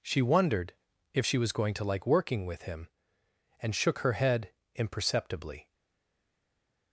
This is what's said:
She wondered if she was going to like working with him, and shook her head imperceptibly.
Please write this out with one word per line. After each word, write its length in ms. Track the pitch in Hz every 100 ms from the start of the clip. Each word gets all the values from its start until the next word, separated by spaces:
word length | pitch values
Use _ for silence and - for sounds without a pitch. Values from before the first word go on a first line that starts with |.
She 220 | - 143
wondered 500 | 120 170 180 101 87 _ _ _ _
if 140 | 139 -
she 120 | 131
was 140 | 113
going 220 | - 107
to 100 | 101
like 220 | 101 98 -
working 400 | 165 - 117 90
with 160 | 82
him, 260 | - 80 82 _ _ _ _ _ _ _
and 140 | 113 101
shook 220 | - -
her 160 | 135
head 360 | 101 131 120 107 _ _
imperceptibly. 920 | - 110 - - 120 - 85 78 69 - _ _ _ _ _ _ _ _ _ _ _ _